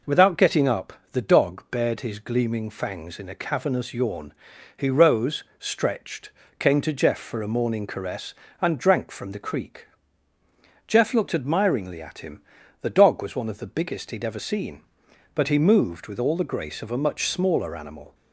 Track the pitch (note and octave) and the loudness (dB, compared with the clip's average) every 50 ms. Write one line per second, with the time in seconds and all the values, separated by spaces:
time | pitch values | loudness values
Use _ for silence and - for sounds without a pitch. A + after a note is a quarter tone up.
0 | _ - C#3 D#3 F#3 G3 E3+ - G3 D#3+ - D#3+ C#3 C3+ A#2 F#2+ - - - - | _ 2 6 6 6 6 6 4 4 4 6 4 2 4 2 0 -4 -10 -18 -20
1 | _ _ - B2+ A2 - F3+ D#3 G#2 F2 F2+ F#2+ - _ - A#2+ A#2+ A#2+ A#2 A2+ | _ _ -4 -4 2 6 6 6 6 2 -6 -12 -12 _ -4 -2 0 0 -2 -4
2 | - A2+ G#2 G#2 _ - A#2 A#2 B2 A2+ A#2 A2+ A2 G#2+ - - - G#2+ G2 E2+ | -6 -8 -8 -8 _ -2 0 0 2 2 -2 -4 -4 -6 -6 -6 -6 -6 -6 -8
3 | D#2+ E2+ - - G2 F#2 F#2 _ - - D3+ B2+ - D3+ B2+ B2 A#2+ - - A#2+ | -10 -12 -12 -12 -12 -12 -12 _ -6 -6 -6 -4 -2 -2 -2 -2 -4 -4 -2 -2
4 | B2+ A2 F2+ D#2+ D2+ D2 _ _ - - - - - - _ - C#3 C3+ C3 C#3 | -2 -2 -2 -6 -10 -12 _ _ -20 -20 -20 -20 -20 -20 _ -4 -2 0 6 6
5 | E3+ D#3+ B2+ A2 A2+ D3 D3+ - - _ _ _ - - - - - A#2 G2 - | 6 6 6 2 0 -2 -4 -6 -14 _ _ _ -10 -10 -4 -2 -2 -2 -2 -4
6 | _ - - - - - _ _ - _ _ _ - C#3+ C#3+ D3 - D#3+ D3 - | _ -14 -14 -14 -14 -18 _ _ -20 _ _ _ 2 4 4 4 0 -2 -2 2
7 | E3 C#3+ - - - - - A2+ G#2+ G#2 A2+ A#2+ A#2+ A#2 A2+ G#2+ G#2 F#2+ - G2 | 0 0 0 -2 -10 -8 -6 -6 -4 -2 -2 -2 0 -2 -2 -4 -6 -6 -8 -8
8 | F#2+ F2+ F#2+ G#2+ - - - _ - - - _ - E3+ D#3+ B2 - F#3+ F#3 B2+ | -6 -6 -8 -8 -10 -14 -16 _ -20 -20 -6 _ -2 -2 -2 2 4 4 4 4
9 | - - - - B2 G2 G2 G#2 - - - C3+ - - _ - - _ _ _ | 0 -8 -12 -10 -10 -8 -8 -8 -8 -4 -6 -6 -6 -8 _ -20 -20 _ _ _
10 | _ _ _ _ _ _ _ _ _ _ _ _ _ _ _ _ _ _ - A3 | _ _ _ _ _ _ _ _ _ _ _ _ _ _ _ _ _ _ 4 4
11 | G#3+ - - A#3 F#3+ - - D#3 B2 C3+ D#3+ F#3 G#3 G3 D3+ A2 F#2 F2+ F2 D#2+ | 4 6 2 0 0 2 -2 -2 0 0 0 2 4 2 2 0 -2 -6 -10 -10
12 | D#2+ D#2 - - - D2 D2 - _ _ - - - - _ _ - A2+ G2+ - | -12 -12 -14 -14 -14 -14 -14 -16 _ _ -20 -20 -20 -20 _ _ -6 0 6 8
13 | G2+ - - - G#2 G2 - B2 A#2 A2 G2+ - G#2+ F#2+ _ D#3 F3 - - G2 | 6 6 6 0 -8 -6 -4 -4 -4 -4 -6 -8 -10 -6 _ -4 -4 -4 -6 -10
14 | - - B2 G#2+ A#2 A2+ G#2 G#2+ - - G#3 G#3+ E3 F#2 D2+ D#2+ _ _ _ _ | -8 -10 -8 -6 -6 -6 -6 -6 -4 -4 -4 -4 -4 -6 -8 -14 _ _ _ _
15 | _ _ _ _ _ _ _ - C#3+ - D3 C#3+ D3+ F#3 A3+ G#3 B2+ F2+ E2+ E2+ | _ _ _ _ _ _ _ -2 0 2 2 4 6 6 6 6 4 2 -4 -8
16 | - - G2+ G#2+ A#2+ C#3 E3 F3 F3 - C#3 G#2 D#2+ D2+ - - - G2+ A#2+ C3 | -10 -10 -6 -2 -2 0 0 -2 -2 -4 -4 -6 -6 -8 -8 -10 -6 -4 -4 -2
17 | D3 D3+ - - - - - - F3+ F#3+ F3 C3 F#2 E2 E2 D#2 D2+ D2 D#2 D2+ | -2 -2 -2 -2 -6 -4 -2 0 0 2 2 0 -2 -4 -8 -10 -10 -12 -14 -14
18 | D#2 - _ _ _ _ | -16 -18 _ _ _ _